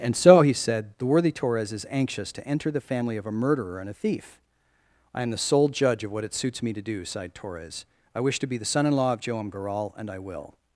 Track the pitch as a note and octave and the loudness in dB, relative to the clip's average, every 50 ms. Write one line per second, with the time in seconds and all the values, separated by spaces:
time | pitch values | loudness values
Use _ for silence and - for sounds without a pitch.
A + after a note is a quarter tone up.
0 | - A#2+ A2+ - - F3 F#3 F3 D3+ C#3+ A#2+ - - - A#2 A2 G#2+ G#2 - _ | -2 -2 -4 8 10 12 12 12 10 6 2 0 -2 -2 -2 -2 -4 -8 -10 _
1 | B2+ B2+ C#3+ E3+ E3+ E3 D3 - - B2 A#2 A2+ G#2+ G#2 A2+ G#2 - - C#3 C3+ | 0 2 4 4 4 2 0 0 -2 0 0 0 -2 -4 -6 -10 -10 -4 -2 -2
2 | C3+ B2+ - - G2 - - - - C#3 C#3+ D3+ - D#3 D3 C#3+ - - C3+ B2 | -2 -2 -2 -8 -8 -8 -10 -12 -6 -4 -4 -2 -2 -2 -4 -4 -4 -4 -4 -2
3 | A#2+ A#2+ A2 G#2+ G2 A2 G#2+ A2 B2 C3+ D3+ C3+ G#2 F2+ F2+ F#2+ F#2+ G2+ G#2 - | -2 -2 -4 -4 -4 -4 -2 0 2 2 2 0 0 -6 -8 -10 -10 -10 -10 -4
4 | - G#3+ F#3+ - - - - _ _ _ _ _ _ _ _ _ _ _ _ _ | -2 -2 -2 -4 -8 -16 -20 _ _ _ _ _ _ _ _ _ _ _ _ _
5 | _ _ - - B2 A#2 A2+ - - - D3+ C#3+ D3 D3 C3+ - C#3 C3 A#2+ G#2 | _ _ -6 -4 -4 -4 -4 -4 0 2 4 4 4 4 2 2 2 2 2 0
6 | A2 G2+ G2+ G#2+ G#2+ G#2+ - - - B2+ A#2+ - B2 A#2 G#2 G#2 G2 A2+ G#2+ G2 | -4 -8 -6 -6 -6 -6 -6 -4 -4 -4 -4 -4 -6 -4 -4 -6 -6 -6 -6 -6
7 | F2 - - G#2 F#2 F2+ _ - - G2+ F2 E2 E2 D#2 - - - _ _ _ | -8 -8 -10 -10 -10 -10 _ -12 -12 -10 -10 -10 -12 -14 -14 -16 -16 _ _ _
8 | _ _ _ A2+ B2+ C#3 B2+ - - C3 B2+ A#2 G#2+ - - D3 D3 D3 C#3+ C3+ | _ _ _ -2 -2 -2 -2 -2 -4 -4 -6 -6 -4 -2 0 0 2 2 2 2
9 | C3 B2+ B2 G#2+ - B2 A2+ A2+ G#2 G2+ F#2 G2 G2 G2+ G2+ G#2 G#2 G2+ - - | 2 0 0 -2 -4 -8 -6 -6 -8 -8 -10 -8 -8 -6 -4 -4 -6 -6 -8 -10
10 | G#2+ G#2 F#2+ F#2+ F#2+ G2 F2+ D2+ C#2+ - _ _ _ _ _ | -10 -10 -10 -10 -10 -10 -10 -12 -12 -14 _ _ _ _ _